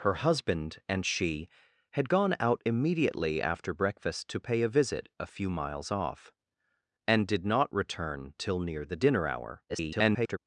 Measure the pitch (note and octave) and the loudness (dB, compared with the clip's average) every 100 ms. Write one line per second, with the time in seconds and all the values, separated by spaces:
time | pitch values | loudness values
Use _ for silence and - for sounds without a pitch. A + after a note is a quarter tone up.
0 | G2+ E2+ D3+ F#3 - E2+ D#2+ - - F#2+ | 2 2 2 2 2 0 -2 -8 -4 -2
1 | F2+ - F2+ D#2 E2 _ _ _ _ - | -2 0 -2 -2 -8 _ _ _ _ -4
2 | C3 F#3 G3 - A#2 A#2+ A#2 A#2 D3+ E3 | 2 2 2 2 2 2 2 2 2 2
3 | C3+ - D#2+ D#2 D2+ E2+ - E2 G2 - | 0 0 0 0 0 -2 -4 0 -2 0
4 | F2 - - - - A#2 A#2 C3 C3 - | -4 -6 -8 -8 -2 0 2 2 2 -2
5 | - _ - - F#2+ F2 D2 D2 D2 G2+ | -8 _ -12 -4 -2 -2 -4 -6 -4 -2
6 | D#2+ C2+ - _ _ _ _ _ _ _ | -2 -6 -18 _ _ _ _ _ _ _
7 | - A2 G2+ G2+ G2 A#2 C#3+ G2 F#2 - | 2 2 2 0 2 2 2 0 -2 -4
8 | E2 C#2+ C#2 - - F2+ E2+ D#2 D2 E2 | -6 -6 -10 -8 -2 -2 -2 -4 -6 0
9 | C3+ A#2 D2+ A#1+ A#1 C2 _ - D#2+ F#2 | 2 2 0 -4 -8 -14 _ -4 -4 2
10 | A2 G#2 A#2 G2 | 2 4 0 -4